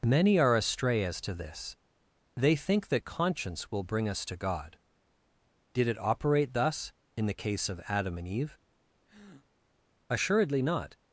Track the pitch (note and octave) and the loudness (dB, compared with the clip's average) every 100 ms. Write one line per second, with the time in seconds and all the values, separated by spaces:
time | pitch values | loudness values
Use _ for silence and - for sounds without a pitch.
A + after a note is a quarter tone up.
0 | A#2 C#3 G3 F#3+ C3 A2+ - - B2+ A#2 | 4 4 6 6 6 4 2 0 0 2
1 | F#2 - - F2 D#2+ - - - _ _ | 0 -4 -6 -6 -8 -10 -12 -14 _ _
2 | _ _ _ - C3+ D#3 - G3+ - C3 | _ _ _ 0 2 2 2 0 2 -2
3 | - - F3 E3+ - E2 - G#2 F2+ G#2+ | -2 -2 -2 -2 -6 -8 -6 -6 -2 -2
4 | A2 F#2+ - F2+ G2 E2+ D2+ - _ _ | 0 -2 -6 -6 -4 -4 -8 -20 _ _
5 | _ _ _ _ _ _ _ B2 A#2+ A2+ | _ _ _ _ _ _ _ 0 0 0
6 | G#2 A#2 D3 D3 C#3 B2 C#3 D3+ - _ | 0 0 2 2 0 0 0 -2 -12 _
7 | _ - G#2+ G2 G#2+ G2+ - F2 - G2+ | _ -4 -2 -2 -4 -2 -4 -6 -4 -2
8 | F#2+ E2+ F2+ G#2 D3+ - _ _ _ _ | -2 -6 -4 -4 -4 -8 _ _ _ _
9 | _ G#3 G#3 D3 _ _ _ _ _ _ | _ -20 -20 -20 _ _ _ _ _ _
10 | _ A#2 - G#3 F3 C#3 C3 E3 - - | _ -4 2 2 2 2 2 0 -4 -16
11 | _ | _